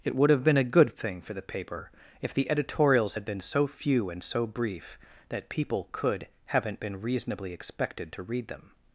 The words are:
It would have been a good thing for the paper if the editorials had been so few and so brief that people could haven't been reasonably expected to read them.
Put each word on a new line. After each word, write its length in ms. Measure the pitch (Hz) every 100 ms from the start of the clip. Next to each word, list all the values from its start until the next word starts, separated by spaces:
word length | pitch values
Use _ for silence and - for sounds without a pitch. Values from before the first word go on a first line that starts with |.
It 120 | -
would 140 | 127 147
have 140 | 143
been 140 | 143 139
a 60 |
good 280 | 127 175 127
thing 300 | - 107 90
for 120 | -
the 80 | 98
paper 500 | - 101 90 98 101 - - -
if 120 | 135
the 160 | - -
editorials 640 | 147 139 - 147 127 104
had 120 | 107
been 160 | 101 101
so 260 | - 139 143
few 440 | - 147 127 95
and 120 | 87
so 240 | - 120 113
brief 520 | 113 113 87 - - - - _
that 200 | 107 -
people 400 | - 143 107 87
could 360 | - 131 98 - _ -
haven't 360 | 131 113 98
been 220 | 104 98
reasonably 520 | 113 127 123 104 95
expected 580 | 87 - - 131 - 82
to 100 | -
read 260 | 95 123 117
them. 240 | 71 76 _ _